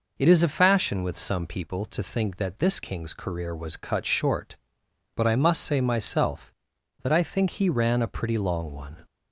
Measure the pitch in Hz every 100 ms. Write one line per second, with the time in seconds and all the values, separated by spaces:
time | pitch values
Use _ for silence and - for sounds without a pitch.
0 | _ _ 143 175 160 - 185 196 - 98
1 | 92 87 - 92 87 95 90 92 107 -
2 | 98 120 107 95 95 - 185 - - 90
3 | 82 - - 87 85 82 80 - - 98
4 | - - 147 98 - - _ _ _ _
5 | _ - 113 117 160 165 - 143 127 117
6 | - 131 98 - - _ _ _ _ _
7 | 131 160 165 - 190 - 190 120 117 120
8 | 117 - 113 113 98 85 82 71 71 78
9 | - _ _